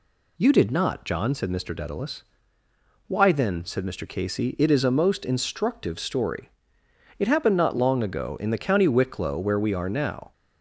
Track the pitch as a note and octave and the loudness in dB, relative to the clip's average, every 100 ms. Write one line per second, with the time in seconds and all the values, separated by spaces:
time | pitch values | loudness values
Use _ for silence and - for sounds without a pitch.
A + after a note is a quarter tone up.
0 | _ _ _ _ A3+ C4 G#2+ D3 E3+ - | _ _ _ _ 4 4 4 2 -2 -4
1 | - E2 A2 C#3 F#2+ F2+ - D#2+ D2+ D2+ | -4 -2 -2 -2 -2 -2 -4 -8 -6 -6
2 | D3 - _ _ _ _ _ _ _ _ | -8 -10 _ _ _ _ _ _ _ _
3 | _ F#3 G3+ C#3+ A2 F2 F2 - F#2 - | _ 4 4 4 2 0 -4 -4 -4 -6
4 | - - F#2+ - A#2+ - D#3 C#3 B2+ C3 | -8 -4 -4 -2 -4 2 4 4 4 2
5 | F3+ G3 - B2+ - - A3 - F2 E2 | 2 0 -2 -2 -4 -4 -4 -4 -8 -6
6 | - C3+ G2+ A#1 - _ _ _ _ _ | -4 -2 -2 -4 -12 _ _ _ _ _
7 | _ - G3+ D#4 A#3 F#3 D#3+ A#2+ B2+ C3 | _ -4 0 2 2 4 2 2 2 2
8 | G#2 D2 B1 D2+ G#2 A2+ - G3+ F3+ A#2+ | -2 -4 -6 -4 -2 -2 0 2 4 4
9 | B2+ - E2 C#2+ G2+ G#2 G#2+ F#2 F#2 A#2+ | 2 -2 -2 -2 0 0 0 0 -2 -2
10 | C3+ - - _ _ _ | -4 -6 -16 _ _ _